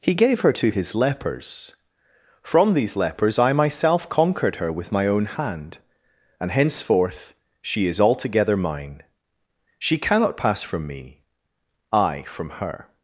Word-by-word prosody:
"He - - +1
gave 230 +4 +3
her - - +5
to 115 - +1
his 95 -5 -1
lepers. 140 - -3 0.7
From 210 -3 +3
these 110 -9 0
lepers 105 +3 0
I 125 +2 +5
myself 160 +4 +2
conquered 165 +4 0
her 85 -3 -4
with 85 +2 -9
my 100 -1 0
own 105 +1 +1
hand; 95 - -8 0.6
and 90 0 -5
henceforth 110 -11 +2 0.3
she 100 -4 0
is 85 +3 -1
altogether 105 -2 +2
mine. 70 -6 -6 0.8
She 160 - +3
cannot 210 +7 +1
pass 105 -4 0
from 80 -2 -6
me 70 0 -14 0.7
I - - +1
from - - -10
her." - - -10
105 Hz, 145 wpm, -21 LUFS, 90-150 Hz, 0.8 s, her